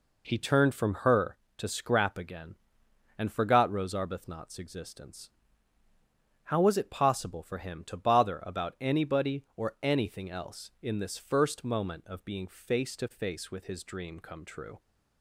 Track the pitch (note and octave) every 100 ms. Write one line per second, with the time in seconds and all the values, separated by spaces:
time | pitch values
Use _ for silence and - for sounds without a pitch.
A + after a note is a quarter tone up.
0 | _ _ - A2+ - C#3 C#3 - G#2+ F#2+
1 | C3 A#2 - - _ - G#2 - - A#2
2 | G2 - E2+ F2 E2 F2+ _ _ _ _
3 | _ - G#2+ - G#2+ B2 G#2 G2+ F#2 G2
4 | F#2 F2+ - E2 - - E2+ F2+ D#2 -
5 | - - - _ _ _ _ _ _ _
6 | _ _ _ _ - D#3 G3 G3 - -
7 | C#3 C3 G2 E2 - F#2+ F#2 E2+ E2+ F2+
8 | A#2 A#2+ G#2 D#2+ F#2 F2+ E2+ - C3 D3+
9 | D3 C#3 C#3 C#3 _ - A2 - C#3 C#3+
10 | G2+ - F#2+ F2+ - - - _ C3 G#2+
11 | G2 - - C#3 D3 - B2 A2+ F#2+ E2
12 | - F#2 - G2 F#2 - - B2 C3 -
13 | B2 - G#2 D#2+ - F#2+ - F2+ - F#2+
14 | E2+ E2 - E2 D2+ - A1+ - _ _
15 | _ _